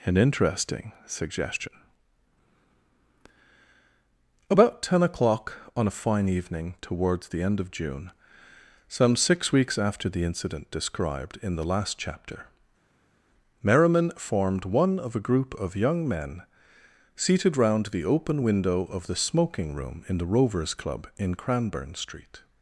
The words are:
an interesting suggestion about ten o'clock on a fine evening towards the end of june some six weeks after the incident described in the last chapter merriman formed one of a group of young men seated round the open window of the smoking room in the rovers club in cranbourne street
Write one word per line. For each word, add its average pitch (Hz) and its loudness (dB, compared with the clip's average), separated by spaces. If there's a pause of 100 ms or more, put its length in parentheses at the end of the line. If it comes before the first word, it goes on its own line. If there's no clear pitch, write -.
an 92 2
interesting 104 2 (120)
suggestion - -6 (2750)
about 196 6
ten 180 4
o'clock 120 2 (220)
on 117 2
a 98 -2
fine 104 0
evening 87 -2
towards 90 -2
the 85 -4
end 98 0
of 90 -4
june 78 -8 (760)
some 120 4
six - 0
weeks 131 4
after 101 -2
the 87 -2
incident 85 -4
described 73 -4
in 90 -2
the 80 -4
last 95 -2
chapter - -12 (1160)
merriman 170 4
formed 95 0
one 170 2
of 120 -8
a 104 -4
group 131 2
of 92 -6
young 156 0
men 80 -6 (760)
seated 180 2
round 107 2
the 85 -4
open 151 0
window 95 2
of 90 -8
the 90 -4
smoking 131 -2
room 67 -8
in 95 -2
the 87 -2
rovers 104 2
club - -8 (100)
in 92 -2
cranbourne 95 -4
street - -14 (180)